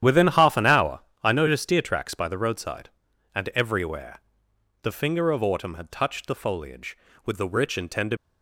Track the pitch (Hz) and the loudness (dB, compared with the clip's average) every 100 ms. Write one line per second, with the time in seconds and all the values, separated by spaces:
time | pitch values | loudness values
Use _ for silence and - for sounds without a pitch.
0 | 123 143 175 160 160 - 113 143 78 64 | 6 6 4 6 6 6 4 4 2 -4
1 | _ _ 110 127 156 147 - 175 - 78 | _ _ 0 2 2 0 0 0 0 -4
2 | - - 85 92 113 113 - 67 - _ | -4 -6 -6 -2 -4 -4 -8 -10 -14 _
3 | _ _ _ 98 98 123 117 104 85 76 | _ _ _ -8 -4 -2 0 0 -2 -6
4 | 62 - _ _ _ _ _ _ 113 - | -12 -20 _ _ _ _ _ _ -6 -4
5 | 147 170 170 147 104 90 95 85 82 - | -2 0 0 0 0 -2 -4 -12 -14 -4
6 | 139 - - 139 113 90 71 64 - - | -4 -4 -8 -6 -4 -6 -8 -14 -16 -16
7 | _ _ - 95 95 107 139 - 87 - | _ _ -8 -4 -2 -2 -2 -4 -4 -4
8 | 107 113 _ _ | -4 -4 _ _